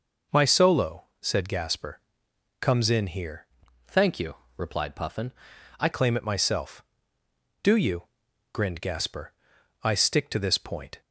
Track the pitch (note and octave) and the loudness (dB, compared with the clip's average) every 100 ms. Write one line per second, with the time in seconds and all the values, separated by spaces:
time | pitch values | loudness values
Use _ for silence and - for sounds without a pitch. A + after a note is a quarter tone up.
0 | _ _ _ D3 C#3+ - F#3 D#3 E2 E2 | _ _ _ 2 4 6 6 6 2 -4
1 | _ _ - G#2+ F2+ F#2 E2 - D2 - | _ _ -2 -2 0 -4 -4 -6 -8 -12
2 | _ _ _ _ _ _ - B2 G#2+ A2+ | _ _ _ _ _ _ 0 2 2 0
3 | G2 F2+ E2+ D#2 _ _ _ _ _ F#3+ | 0 -6 -8 -12 _ _ _ _ _ 2
4 | G3 - D#2+ - _ - F2 - D2 - | 2 0 -10 -10 _ -10 -6 -4 -6 -6
5 | D#2+ - B2 _ - - - - E3+ - | -6 -4 -8 _ -20 -20 -20 -4 -4 0
6 | B2+ A#2 G#2 G2 - F#2 C#2 - _ _ | 0 0 -2 -2 -2 -2 -4 -16 _ _
7 | _ _ _ _ _ _ - A3 B2 F2 | _ _ _ _ _ _ 2 2 2 -2
8 | - _ _ _ _ - G2+ E2 - E2 | -8 _ _ _ _ -4 -4 -4 -6 -6
9 | - D2+ D2+ _ _ _ _ _ A2 G#2+ | -8 -10 -14 _ _ _ _ _ -2 0
10 | - D3+ - G#2+ F#2+ - - E2 C#2 - | 0 0 -2 -4 -2 -2 -4 -10 -10 -20
11 | _ | _